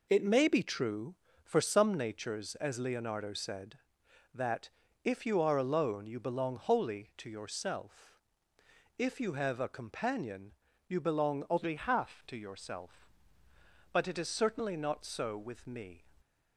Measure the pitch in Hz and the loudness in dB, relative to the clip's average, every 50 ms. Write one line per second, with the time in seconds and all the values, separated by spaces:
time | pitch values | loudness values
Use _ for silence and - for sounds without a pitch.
0 | _ _ 196 208 - 202 214 254 302 311 - 220 165 - - - 135 113 104 104 | _ _ 4 4 6 6 6 6 6 6 4 4 2 0 -2 0 0 0 0 -4
1 | 113 156 185 _ _ _ _ _ _ - - 160 - - - 202 208 214 196 156 | -6 -10 -12 _ _ _ _ _ _ 2 2 2 2 6 6 6 6 6 4 0
2 | 123 110 107 - - 123 107 107 104 - - - 151 147 120 120 123 127 123 120 | 0 -2 -4 -6 -6 -4 -4 -4 -6 -10 -6 -4 -4 -2 -2 -2 -2 -2 -2 -2
3 | 117 117 107 104 104 104 101 - - - 101 95 98 113 - - _ _ _ _ | -2 -2 -4 -4 -4 -6 -6 -6 -6 -6 -6 -8 -10 -14 -16 -20 _ _ _ _
4 | _ _ - - _ _ - 113 127 120 113 - - - _ _ _ _ _ _ | _ _ -20 -20 _ _ -6 -2 0 0 0 -2 -4 -16 _ _ _ _ _ _
5 | _ 240 254 - - 233 214 180 156 156 147 139 131 127 147 160 156 120 104 101 | _ 0 0 0 0 2 4 4 6 6 4 4 4 4 2 2 2 2 0 -4
6 | 104 110 117 120 104 135 123 131 131 127 127 117 - - 233 233 190 123 104 101 | -6 -8 -10 -6 -4 -4 0 0 0 -2 -2 -4 4 4 4 4 4 0 -2 -6
7 | 104 - _ - - 120 107 107 107 101 - - - 196 156 101 95 101 - - | -8 -14 _ -16 -14 -10 -10 -10 -10 -8 -8 -6 -4 -4 -4 -4 -8 -12 -20 -20
8 | - - - _ _ _ _ _ _ _ _ _ _ _ - - _ _ _ - | -20 -20 -20 _ _ _ _ _ _ _ _ _ _ _ -20 -20 _ _ _ -2
9 | 247 262 - - 254 196 123 135 143 135 127 117 127 - - - 120 107 - - | -2 -2 -2 -2 -4 -4 0 0 0 0 0 0 -2 -4 -4 -10 -12 -12 -6 -2
10 | - 240 277 240 147 110 98 95 98 101 - _ _ _ _ _ _ _ 180 180 | -2 0 0 -2 -4 -6 -8 -10 -12 -18 -20 _ _ _ _ _ _ _ -4 0
11 | 143 170 156 151 151 147 143 139 147 - 175 170 - 170 156 147 - 247 254 214 | 0 2 2 4 4 2 2 0 0 0 0 2 2 -2 -4 -4 0 2 2 2
12 | 135 - - - - - 139 113 104 98 98 - - - 107 90 90 - - - | 2 -2 -10 -20 -14 -12 -12 -10 -10 -10 -12 -12 -10 -8 -8 -8 -8 -12 -20 -20
13 | - _ _ _ _ _ _ _ _ - - - - - _ - - _ - 202 | -20 _ _ _ _ _ _ _ _ -20 -20 -20 -20 -20 _ -20 -20 _ 0 2
14 | - 185 165 180 165 - - - 226 220 214 - 233 208 180 156 151 147 156 - | 2 2 -4 -4 -4 -4 0 2 2 2 2 -2 -4 -4 -4 -2 -2 -2 -2 -4
15 | - - - - 135 113 107 104 104 120 120 - - 127 123 120 104 90 87 82 | -6 -10 -6 -4 -4 -2 -4 -6 -6 -10 -12 -10 -12 -12 -10 -10 -10 -12 -14 -18
16 | _ - _ _ _ _ _ _ _ _ _ | _ -20 _ _ _ _ _ _ _ _ _